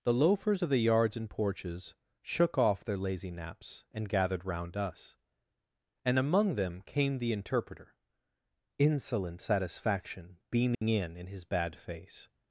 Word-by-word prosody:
The 120 - +3
loafers 195 - +4
of 175 - 0
the 135 -3 +4
yards 115 -1 +4
and 110 -2 -5
porches 95 -4 -4 0.3
shook 170 -2 +2
off 105 -6 +4
their 105 -4 -2
lazy 95 -1 -4
naps 85 -2 -11
and 110 -2 -5
gathered 95 -3 +1
round 85 -1 -5
us; 100 -4 -5 0.9
and 125 +1 +3
among 180 +7 +4
them 90 -3 -2
came 140 +4 0
the 120 -1 0
interpreter, 100 -3 -4 0.8
insolent 120 - +1
satisfaction 95 -2 -2
beaming 120 -2 +1
in 95 -7 0
in 90 0 -11
his 95 -2 -11
bad 85 -4 -1
face. - - -12
105 Hz, 145 wpm, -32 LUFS, 90-125 Hz, 0.9 s, loafers